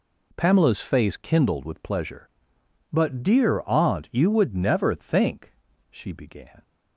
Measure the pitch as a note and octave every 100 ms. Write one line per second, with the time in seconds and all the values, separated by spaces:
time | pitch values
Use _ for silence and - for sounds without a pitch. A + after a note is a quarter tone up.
0 | _ _ _ - F3 G3 C#3+ G#2+ - C3
1 | G#2 - - E3 A#2+ D2 C#2+ D#2+ - G2
2 | D#2 - _ _ _ _ _ _ _ D3+
3 | D#3 B2+ C3 B3 A3+ G2+ - B2 E3 F2
4 | - A#2 F3+ G#3+ D#3 F#2+ F#2+ F#3 E3+ F2+
5 | _ F3 A3+ - - _ _ _ _ -
6 | G2 E2+ D2 - B1+ G2 _ _ _